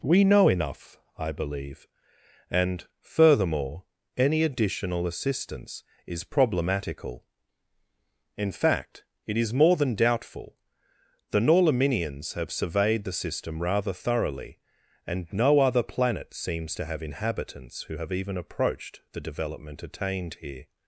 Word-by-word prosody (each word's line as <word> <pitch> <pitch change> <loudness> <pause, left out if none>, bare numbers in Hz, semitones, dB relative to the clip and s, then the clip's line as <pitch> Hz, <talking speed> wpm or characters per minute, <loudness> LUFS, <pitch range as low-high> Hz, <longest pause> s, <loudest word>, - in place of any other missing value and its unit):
"We 175 +8 +6
know 200 0 +7
enough, 80 -6 -3 0.2
I 80 0 -4
believe; 70 -2 -7 0.6
and 90 0 0
furthermore, 90 - +3 0.3
any 145 +5 +3
additional 100 - -1
assistance 105 +11 -4 0.2
is 85 -1 -5
problematical; 95 - -1 1.1
in 100 -1 -2
fact, - - 0 0.2
it 105 - -2
is 115 -1 0
more 155 +7 +7
than 140 -7 0
doubtful. 115 +2 -1 0.7
The 105 - +3
Norlaminians 125 - +3
have - - -5
surveyed 100 +5 +1
the 95 -3 -6
system 80 -1 -4
rather 95 +3 0
thoroughly, 90 - -2 0.5
and 85 -1 -5
no 135 +9 +5
other 130 -3 +4
planet 125 0 -2
seems 80 -1 -4
to 90 - -5
have 80 0 -6
inhabitants 80 - -6
who - - -8
have 95 - -6
even 95 +1 -3
approached 90 - -3
the - - -8
development 75 -1 -7
attained 95 -3 -5
here." 70 -3 -12
95 Hz, 125 wpm, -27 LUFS, 85-125 Hz, 1.1 s, know